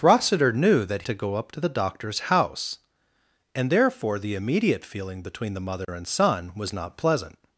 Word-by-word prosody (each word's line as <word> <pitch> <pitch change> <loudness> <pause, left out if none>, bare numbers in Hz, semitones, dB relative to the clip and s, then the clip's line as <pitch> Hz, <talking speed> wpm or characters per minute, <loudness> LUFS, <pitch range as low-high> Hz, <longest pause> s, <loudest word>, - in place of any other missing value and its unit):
Rossiter 200 - +6
knew 185 - +4
that 100 -1 -4
to 115 - -3
go 100 0 -4
up 110 - -5
to - - -10
the 175 - 0
doctor's 95 +3 -3
house, - - +1 0.8
and 130 0 0
therefore 230 - +3
the 105 0 -4
immediate 180 - +1
feeling 95 -3 -9
between 105 +3 -7
the 95 - -7
mother 95 0 -6
and 85 0 -9
son 90 0 +2
was 105 -3 -5
not 85 0 -8
pleasant. 160 -4 0
105 Hz, 180 wpm, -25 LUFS, 95-155 Hz, 0.8 s, Rossiter